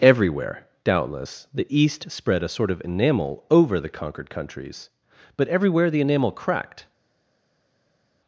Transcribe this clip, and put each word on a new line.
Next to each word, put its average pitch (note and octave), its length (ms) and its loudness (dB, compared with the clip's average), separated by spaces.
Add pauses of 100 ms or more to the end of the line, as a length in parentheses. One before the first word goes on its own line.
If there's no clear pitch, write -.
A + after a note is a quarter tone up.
Everywhere, F#2 640 4 (180)
doubtless, D2 680 -2
the B2+ 160 -4
East D3 400 0
spread F#2 320 -2
a E2+ 80 -4
sort G#2 220 -2
of F2 120 -4
enamel F2+ 680 -2
over D3 280 4
the D2+ 100 -6
conquered D2+ 420 -10
countries, C#2 580 -12 (480)
but C#3 100 0
everywhere F3 440 2
the D3+ 100 0
enamel C#3 300 2
cracked. - 560 -8 (1400)